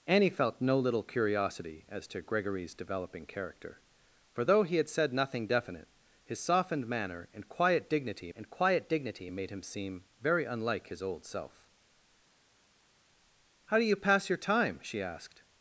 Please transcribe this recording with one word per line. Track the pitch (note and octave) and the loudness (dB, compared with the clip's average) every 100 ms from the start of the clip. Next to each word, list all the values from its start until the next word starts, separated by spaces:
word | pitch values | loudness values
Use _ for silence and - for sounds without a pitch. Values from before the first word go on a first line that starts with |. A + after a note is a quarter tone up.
| - | 4
Annie | G3 F#3+ | 4 4
felt | - B2 - | 4 0 2
no | C3 C3+ | 4 4
little | B2+ A#2 | 4 0
curiosity | - B2 G#2+ G#2 G2 - E2 D#2 - | -2 0 2 2 0 -4 -12 -12 -12
as | G2+ - | -12 -8
to | - | -10
Gregory's | - G#2+ G2+ F#2+ F2 | -2 -2 -2 -4 -6
developing | - F2+ F#2+ F2+ F2 | -10 -6 -6 -6 -10
character, | D#2+ G2+ F2+ - E2+ - _ _ _ _ _ | -10 -8 -8 -10 -16 -16 _ _ _ _ _
for | - | -2
though | A#2+ G#3 | 4 4
he | F3 E3+ | 4 0
had | D3+ | 0
said | - D3+ | 0 0
nothing | B2+ C3+ B2 G#2+ | 2 0 -2 2
definite, | A#2+ - E2+ - _ _ _ | 0 0 -14 -14 _ _ _
his | _ A#2 | _ -6
softened | - F3+ F3+ D#3 A2+ | 2 2 2 -2 -2
manner | A#2+ G2 E2+ F2 | -4 -4 -8 -12
and | G#2+ - | -14 -14
quiet | - F3 E3+ - | 0 2 2 2
dignity | D#3 B2+ G2 F2 G2 | -2 -2 -8 -10 -12
and | G#2+ | -14
quiet | - F#3 F3 - | 0 2 2 2
dignity | D#3+ B2+ - F2+ | -2 -2 -8 -8
made | F2+ F#2 | -6 -6
him | G2 | -8
seem | - G#2 G2 F#2 - _ | -8 -8 -6 -8 -14 _
very | C3+ E3+ B2 | 0 2 0
unlike | A#2+ A2+ G#2 - | -2 -2 -2 -6
his | E2+ | -6
old | F#2+ D#2+ - | -6 -6 -8
self. | G2 C#2 - _ _ _ _ _ _ _ _ _ _ _ _ _ _ _ _ _ _ _ _ - | -8 -10 -16 _ _ _ _ _ _ _ _ _ _ _ _ _ _ _ _ _ _ _ _ 0
"How | A3 | 2
do | |
you | A3+ | 4
pass | G3 G3+ G3 - | 4 6 4 4
your | F3+ | -2
time?" | - A3+ E3+ D2+ | 2 2 2 -2
she | - G#2+ | -6 -4
asked. | F#2 E2 - - _ _ | -4 -6 -14 -20 _ _